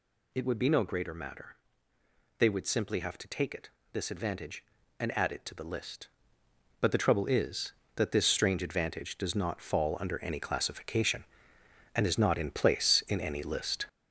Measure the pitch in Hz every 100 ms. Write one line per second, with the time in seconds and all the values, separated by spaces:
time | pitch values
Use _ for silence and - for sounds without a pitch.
0 | _ _ _ 131 127 113 127 147 95 90
1 | 87 82 69 67 - - _ _ _ _
2 | _ _ _ _ 113 98 - 120 101 101
3 | 85 - - - 143 - - _ _ 110
4 | - 87 110 92 76 - _ _ _ _
5 | 113 - 92 - - - 80 87 - -
6 | - _ _ _ _ _ _ _ 117 -
7 | - 104 98 127 67 - - _ _ -
8 | 104 110 - - 101 90 87 90 82 -
9 | - - 90 101 87 - - 85 78 82
10 | 92 85 85 76 - 67 - - - 113
11 | 110 113 - - - _ - - - -
12 | 101 85 101 82 76 - 107 - - -
13 | - 101 87 71 73 76 - - - _
14 | _